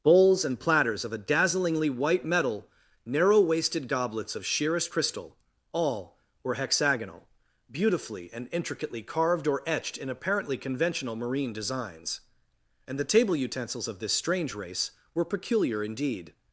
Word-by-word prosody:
Bowls 190 +1 +8
and 130 -3 -2
platters 125 -10 +3
of 115 - -7
a - - -3
dazzlingly 165 - +2
white 150 +7 +1
metal, 160 - 0 0.4
narrow 180 - +5
waisted 160 -5 +2
goblets 125 -6 -2
of - - -8
sheerest 170 +3 +1
crystal; 165 -3 -2 0.4
all - - -2 0.2
were - - -2
hexagonal, - - +1 0.4
beautifully 145 - -1
and 120 +1 -8
intricately 155 -8 -5
carved 165 +2 0
or 140 -2 +1
etched 160 -2 -2
in 135 - -8
apparently 170 +1 -2
conventional 135 -2 -2
marine 125 +2 -2
designs. 110 -6 -5 0.7
And 130 - -6
the 145 - -1
table 215 -5 +6
utensils 130 -4 -4
of 105 -5 -9
this 105 -3 -1
strange 170 - 0
race 90 -3 -3 0.2
were 170 +1 0
peculiar 190 - 0
indeed. 110 - -4
145 Hz, 140 wpm, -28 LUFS, 115-170 Hz, 0.7 s, Bowls